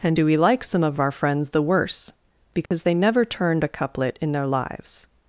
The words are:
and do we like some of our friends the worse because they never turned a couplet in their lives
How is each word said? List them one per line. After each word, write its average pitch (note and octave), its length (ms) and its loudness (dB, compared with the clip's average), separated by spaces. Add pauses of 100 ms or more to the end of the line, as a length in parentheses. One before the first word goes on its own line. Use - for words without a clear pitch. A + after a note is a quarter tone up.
and D#3+ 140 2
do D#3+ 100 2
we D#3 120 4
like G#3+ 260 2
some F3 200 0
of D3 160 0
our C#3 120 0
friends C#3+ 380 -2
the D#3 120 2
worse D#3+ 520 -2 (400)
because E3+ 300 -4
they F3 100 2
never A3 320 2
turned E3 380 0
a D3 40 -2
couplet - 540 -4
in D3+ 100 -2
their C#3+ 140 -2
lives - 640 -6 (200)